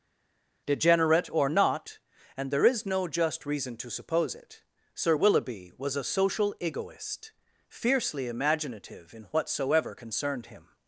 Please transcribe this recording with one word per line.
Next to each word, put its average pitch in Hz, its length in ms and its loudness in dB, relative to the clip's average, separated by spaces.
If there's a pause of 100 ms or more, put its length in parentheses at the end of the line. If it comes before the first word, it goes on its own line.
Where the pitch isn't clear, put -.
(640)
Degenerate 160 640 4
or 143 200 2
not 156 480 0 (380)
(and 139 140 -4
there 143 140 4
is 233 220 4
no 190 200 0
just 165 380 -2
reason 135 320 -4
to 120 140 -10
suppose 160 440 -2
it) - 280 -18 (320)
Sir - 200 2
Willoughby 131 640 2
was 135 200 -4
a 135 80 -4
social 196 560 0
Egoist, 117 720 -8 (340)
fiercely 226 600 -2
imaginative 120 880 -4
in 110 100 -12
whatsoever 139 680 0
concerned 123 540 -6
him. 87 220 -18 (180)